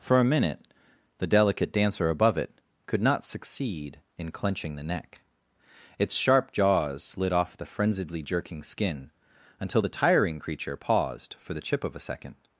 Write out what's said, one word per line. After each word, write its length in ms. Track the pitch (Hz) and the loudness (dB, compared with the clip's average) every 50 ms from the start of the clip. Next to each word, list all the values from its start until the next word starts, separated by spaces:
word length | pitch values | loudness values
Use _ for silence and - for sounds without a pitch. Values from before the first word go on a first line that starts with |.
For 180 | - - 127 127 | 2 4 4 4
a 60 | 120 | 4
minute 400 | 123 147 151 107 78 - - _ _ _ _ _ _ _ _ _ _ _ _ | 4 4 2 2 0 -2 -4 _ _ _ _ _ _ _ _ _ _ _ _
the 80 | 92 | 0
delicate 440 | 82 104 104 107 101 98 - 92 - | 4 6 6 6 6 4 2 -2 0
dancer 380 | - 104 104 104 98 - 87 80 | 2 2 2 2 2 2 0 0
above 260 | 80 76 110 113 92 | 2 4 2 2 4
it 160 | 80 65 - _ _ _ _ _ _ _ | 2 -4 -4 _ _ _ _ _ _ _
could 160 | - - 95 107 | -4 -2 0 2
not 200 | 131 139 - - | 2 0 0 -4
succeed 760 | - - 98 - - - - 143 120 90 76 73 73 71 - _ _ _ | -8 -8 -6 -6 -6 -4 -4 -4 -4 -4 -6 -8 -8 -12 -14 _ _ _
in 140 | - 85 80 | -8 -8 -8
clenching 440 | - - - 101 98 - - 80 73 | -6 -2 -2 -2 -2 -2 -6 -8 -8
the 80 | 71 71 | -6 -4
neck. 380 | 80 87 87 - _ - - _ _ _ _ _ _ _ _ _ _ - - - - - - | -4 -4 -4 -6 _ -20 -20 _ _ _ _ _ _ _ _ _ _ -20 -20 -20 -20 -2 -2
Its 160 | 104 - - | -2 0 0
sharp 360 | - - 131 131 135 123 - | 0 4 4 4 4 2 0
jaws 520 | - 107 98 98 98 87 76 73 69 71 - | 0 2 4 4 4 4 2 -2 -4 -6 -8
slid 280 | - - 92 92 90 | -8 -4 -2 -2 2
off 240 | 90 87 90 - - | 2 2 0 0 -6
the 120 | - 85 | -14 -14
frenziedly 560 | - - - 104 107 104 95 92 78 82 82 76 | -12 -4 0 0 0 0 0 -4 -4 -6 -8 -4
jerking 400 | - 92 87 - - 85 76 - | -2 -4 -4 -4 -4 -12 -8 -8
skin 480 | - - - 107 95 78 69 67 - _ _ _ _ _ _ _ _ _ _ | -8 -4 -2 -2 -2 -2 -4 -10 -16 _ _ _ _ _ _ _ _ _ _
until 240 | 98 92 - 117 | -8 0 2 2
the 80 | 98 95 | 2 2
tiring 500 | - - 139 160 185 156 110 87 78 | -2 0 2 4 4 4 2 2 -2
creature 380 | 76 - - 78 - - - 69 | -6 -6 -8 -8 -6 -6 -8 -8
paused 600 | - - - 113 101 80 67 62 - - - - _ | -6 0 0 2 2 2 0 -6 -10 -14 -16 -18 _
for 140 | - - 82 | -10 -8 -8
the 80 | 78 | -8
chip 200 | - - - - | -4 -4 -4 -4
of 140 | - 80 67 | -4 -8 -6
a 40 | 78 | -6
second. 360 | - - 64 - - - - _ _ _ _ | -6 -6 -8 -8 -10 -18 -18 _ _ _ _